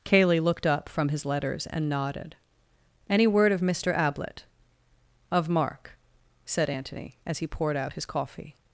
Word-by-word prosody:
Cayley 185 Hz, -4 st, +6 dB
looked 170 Hz, +1 st, 0 dB
up 150 Hz, -2 st, +1 dB
from 155 Hz, -3 st, -1 dB
his 150 Hz, 0 st, -3 dB
letters 140 Hz, -1 st, -3 dB
and 155 Hz, -2 st, -3 dB
nodded. 140 Hz, -1 st, -4 dB, 0.7 s
"Any 215 Hz, +3 st, +5 dB
word 210 Hz, -1 st, +6 dB
of 190 Hz, -2 st, 0 dB
Mister 180 Hz, 0 st, +1 dB
Ablett, 150 Hz, -4 st, -2 dB, 0.9 s
of 175 Hz, -2 st, +2 dB
Mark?" 160 Hz, -4 st, -1 dB, 0.5 s
said 155 Hz, -4 st, 0 dB
Antony, 135 Hz, -1 st, -8 dB
as 165 Hz, -4 st, -4 dB
he 160 Hz, -, -4 dB
poured 150 Hz, -1 st, -2 dB
out 135 Hz, -1 st, -3 dB
his -, -, -6 dB
coffee. -, -, -7 dB
160 Hz, 160 wpm, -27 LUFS, 145-180 Hz, 0.9 s, Cayley